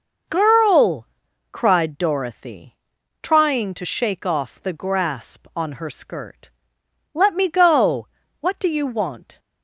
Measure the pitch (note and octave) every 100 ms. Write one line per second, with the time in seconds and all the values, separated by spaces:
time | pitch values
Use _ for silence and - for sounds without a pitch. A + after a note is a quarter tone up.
0 | _ _ _ F4 G#4+ A4+ A4 F4+ G3+ C#3
1 | - _ _ _ _ - A3+ F3+ D#3+ C#3+
2 | E3+ C#3+ B2 - B2+ F#2+ A2 _ _ _
3 | _ _ - D#4 D4+ C4 G3+ F#3 - -
4 | A3+ F#3+ F#3+ D#3 C3+ - F#3+ D#3+ F#3+ F#3+
5 | E3+ B2+ - - _ E3+ D#3 C3+ D#3+ -
6 | - D#3+ A2 - - _ _ _ _ _
7 | _ D4 G4+ E4+ F#4+ F#4 F4 D4+ G3 C3
8 | - _ _ _ E4+ - F4 D4+ C#4+ A3+
9 | E3+ A2+ - - _ _